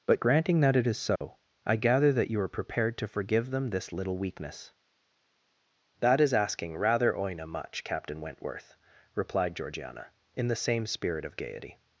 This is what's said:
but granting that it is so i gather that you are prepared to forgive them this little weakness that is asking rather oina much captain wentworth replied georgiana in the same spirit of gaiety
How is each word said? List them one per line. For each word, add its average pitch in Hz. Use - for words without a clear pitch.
but 113
granting 160
that 135
it 123
is 113
so -
i 110
gather 123
that 120
you 107
are 95
prepared 117
to 110
forgive 110
them 135
this 95
little 92
weakness 90
that 127
is 139
asking 101
rather 113
oina 87
much -
captain 78
wentworth -
replied 92
georgiana 69
in 120
the 120
same 117
spirit 82
of 73
gaiety 60